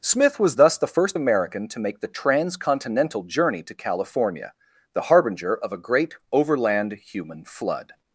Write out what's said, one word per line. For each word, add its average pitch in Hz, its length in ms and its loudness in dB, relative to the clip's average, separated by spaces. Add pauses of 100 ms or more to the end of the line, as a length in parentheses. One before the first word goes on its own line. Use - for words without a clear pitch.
Smith 277 360 2
was 165 180 2
thus 147 220 6
the - 100 0
first 185 320 0
American 107 520 0
to 117 120 -10
make 104 200 -4
the - 80 -6
transcontinental 139 1160 -2
journey 113 380 -2
to 98 120 -16
California, 95 800 -4 (400)
the - 100 -4
harbinger 104 540 2
of 98 160 -8
a 98 60 -8
great 127 380 0 (180)
overland 117 580 2
human 80 540 -12
flood. 80 480 -6 (200)